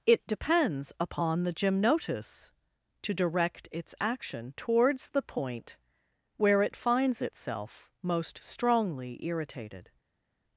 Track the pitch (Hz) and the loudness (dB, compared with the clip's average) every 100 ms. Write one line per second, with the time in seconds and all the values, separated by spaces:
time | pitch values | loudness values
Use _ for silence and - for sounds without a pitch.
0 | - 233 - 214 - 339 254 139 139 - | 6 4 4 -6 2 2 4 0 -6 -4
1 | 175 - 165 165 180 165 196 190 214 320 | -4 0 0 2 0 0 0 4 4 2
2 | - 117 - - - _ _ _ _ _ | 0 -6 -6 -14 -16 _ _ _ _ _
3 | - 180 175 175 170 - - 170 - - | -6 0 0 2 0 -2 -6 -6 -10 -4
4 | 214 254 - 123 120 - - 233 247 269 | -2 -2 -6 -8 -8 -8 2 4 4 2
5 | - 285 - - 131 120 - - _ _ | -2 -2 -2 -4 -4 -6 -10 -20 _ _
6 | _ _ _ - 208 202 202 - 240 247 | _ _ _ 0 4 4 2 0 0 2
7 | 269 240 247 - - 107 107 - - _ | 2 0 -4 -6 -6 -6 -6 -12 -20 _
8 | 175 170 160 - - - 240 233 208 135 | -2 -2 -2 -10 -12 -2 2 2 2 -4
9 | 123 123 170 165 151 131 107 92 - _ | -8 -6 -4 -4 -6 -8 -10 -12 -16 _
10 | _ _ _ _ _ | _ _ _ _ _